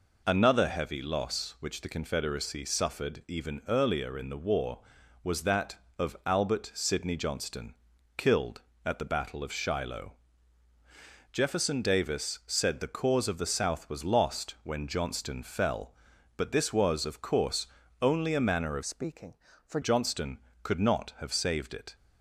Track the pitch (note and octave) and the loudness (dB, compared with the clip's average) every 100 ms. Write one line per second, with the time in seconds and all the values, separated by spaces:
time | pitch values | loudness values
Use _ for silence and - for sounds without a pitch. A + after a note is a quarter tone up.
0 | _ _ - F#2 A#2 A#2+ E2+ E2+ D2+ C#2+ | _ _ 2 6 6 6 2 0 -4 -6
1 | C#2+ D#2 B1 - - - D2+ - E2+ D#2+ | -4 -4 -2 -6 -8 -8 -8 -8 -6 -6
2 | D#2 E2+ D2+ C#2+ - D2 C#2 - E2+ - | -2 0 0 -2 -4 -6 -4 0 -2 -2
3 | D2 D#2 - F2 D2+ C#2+ - A#2+ C#3 D#2 | -6 -8 -6 -4 -4 -8 -2 0 2 0
4 | B1+ C2 C2 C#2 F2+ G2 B1+ A#1+ - - | -2 -6 -8 -6 2 2 0 -8 -16 -20
5 | - - F2+ D#2 F2 G2 - - _ - | -20 -8 -4 0 2 2 0 -12 _ -4
6 | E2+ - - F#2+ G2+ G#2+ - - - F2+ | -4 -2 2 2 4 0 -2 -4 0 0
7 | F2 E2 D#2+ C#2 - C2 A1+ - _ _ | 0 -2 -2 -4 -8 -10 -12 -16 _ _
8 | _ - C#3 F#2+ B1 - _ _ - - | _ 0 4 4 2 -8 _ _ -6 -6
9 | C#2+ D#2 C2+ D2 C#2+ - - D2 B1 A#1 | -2 -4 -4 -8 -6 -4 -2 -2 -4 -8
10 | G1+ - _ _ _ _ _ _ _ - | -12 -18 _ _ _ _ _ _ _ -20
11 | - - _ - C3+ F3 - C#3 G2+ F#2+ | -20 -20 _ 0 0 2 0 0 4 4
12 | D2+ D2 - - - - F#2+ D2+ D#2 - | 4 -2 -4 -8 -4 0 2 0 -6 0
13 | C3 C3 G#2+ F2 F2 - F#2+ D#2+ - D2 | 2 4 2 -2 -2 0 0 0 -4 -6
14 | D#2+ A#2 D#2+ - - - - D2+ D2 F2+ | 2 4 4 0 -8 -12 -6 -4 -2 -2
15 | E2+ - - C2 - - F2+ A1+ G1+ _ | -2 -4 -6 -8 -8 0 0 0 -8 _
16 | - - _ - F2 C#3 - G#2+ F#2+ D#2 | -20 -20 _ -6 0 2 2 4 4 4
17 | D2+ - - C#3 C#2 - - - _ _ | -2 -6 0 2 2 -2 -6 -16 _ _
18 | B2+ D#3+ D#3+ D3+ A2+ F2 D#2+ C#2+ - - | 2 2 0 2 2 2 0 -2 -6 -6
19 | E2 - F#2+ - _ - _ D#3 C3+ A#2 | -8 -8 -18 -20 _ -20 _ -4 2 2
20 | A#2 - C#2+ B1+ - _ - F2+ A2 G2+ | 2 -2 -4 -6 -14 _ -2 4 4 4
21 | - - D2+ - F2+ D#2 C2 - - - | -2 -10 -4 -2 0 0 -4 -12 -14 -20
22 | _ _ | _ _